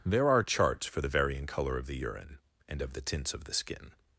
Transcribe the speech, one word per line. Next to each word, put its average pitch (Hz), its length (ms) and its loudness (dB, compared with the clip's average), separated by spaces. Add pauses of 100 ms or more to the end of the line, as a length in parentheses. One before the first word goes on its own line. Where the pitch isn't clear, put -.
There 117 260 4
are 131 120 8
charts 71 460 2
for - 160 -2
the 69 80 0
varying 69 360 2
color 67 320 -2
of 64 80 -6
the 69 120 -6
urine, 53 400 -8 (320)
and 73 120 -6
of 65 120 -6
the - 80 -6
tints 69 320 -4
of - 100 -10
the - 100 -8
skin. - 380 -6 (260)